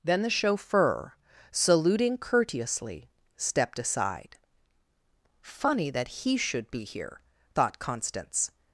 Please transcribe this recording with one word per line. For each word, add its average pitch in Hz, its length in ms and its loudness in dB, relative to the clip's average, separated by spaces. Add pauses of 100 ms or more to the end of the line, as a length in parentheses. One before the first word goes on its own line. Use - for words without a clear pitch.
Then 180 180 2
the 226 80 0
chauffeur, 202 840 2 (360)
saluting 202 640 4
courteously, 120 920 -2 (260)
stepped - 420 -2
aside. 98 600 -4 (1040)
"Funny 247 480 -2
that 123 340 -6
he 262 140 2
should 120 340 -4
be 113 140 -6
here!" - 400 -12 (320)
thought 127 240 2
Constance. - 720 -6 (240)